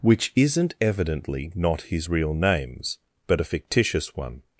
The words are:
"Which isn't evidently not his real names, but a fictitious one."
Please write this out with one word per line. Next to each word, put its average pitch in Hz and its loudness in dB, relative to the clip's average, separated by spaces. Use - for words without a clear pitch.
"Which - 4
isn't 147 2
evidently 82 -2
not 85 0
his 82 -4
real 80 0
names, 78 -2
but - 2
a - 0
fictitious - -2
one." 62 -10